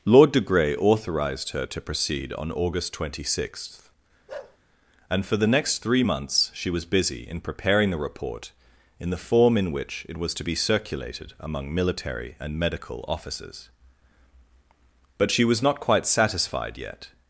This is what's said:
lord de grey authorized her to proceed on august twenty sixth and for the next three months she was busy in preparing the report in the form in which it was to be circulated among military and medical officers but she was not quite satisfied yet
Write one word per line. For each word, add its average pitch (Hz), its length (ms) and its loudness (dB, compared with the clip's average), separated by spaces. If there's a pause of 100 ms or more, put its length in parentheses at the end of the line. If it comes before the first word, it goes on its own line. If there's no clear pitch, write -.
lord 131 280 8
de 127 100 2
grey 85 340 2
authorized 85 760 0
her 67 160 -4
to - 120 -8
proceed 71 540 -6
on 80 180 -6
august 87 400 -4
twenty 73 480 -6
sixth - 480 -10 (1200)
and 95 160 0
for - 120 0
the 104 100 4
next 127 320 2
three 127 240 2
months 73 540 0
she - 160 -4
was 85 160 -2
busy 87 420 0
in 85 140 -8
preparing 101 480 2
the 85 80 -2
report 67 520 -6 (480)
in 85 120 -4
the 90 80 -2
form 117 400 6
in 92 140 0
which - 360 -6
it 82 80 -10
was 82 200 -2
to - 80 -8
be 80 120 -2
circulated 71 840 -2
among 73 360 -6
military 73 680 -2
and 76 180 -6
medical 82 520 -4
officers - 580 -10 (1500)
but 101 120 4
she 120 140 4
was 117 180 4
not 143 180 2
quite 104 260 2
satisfied 73 720 0
yet - 320 -12 (220)